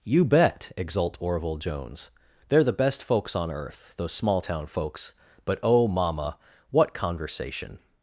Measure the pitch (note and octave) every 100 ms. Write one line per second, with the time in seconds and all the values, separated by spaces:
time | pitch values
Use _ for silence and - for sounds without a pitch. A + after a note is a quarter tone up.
0 | - D#3 D3 D3 D3 - - - E2+ G2
1 | F2 - F2 F2 D#2+ D#2 E2+ D2 B1+ -
2 | - _ _ _ _ D3 C3 G#2 C3+ -
3 | - A2+ - F#2 E2 D2 C#2 - - -
4 | E2+ - G#2+ F#2+ - E2 D2 - D#2 -
5 | - _ _ _ - G2 A2+ A#2+ A#2 F2+
6 | F2 D#2+ D2+ - _ _ _ C#3+ D#3 -
7 | F2+ E2+ D#2 - C2+ - - F2 _ _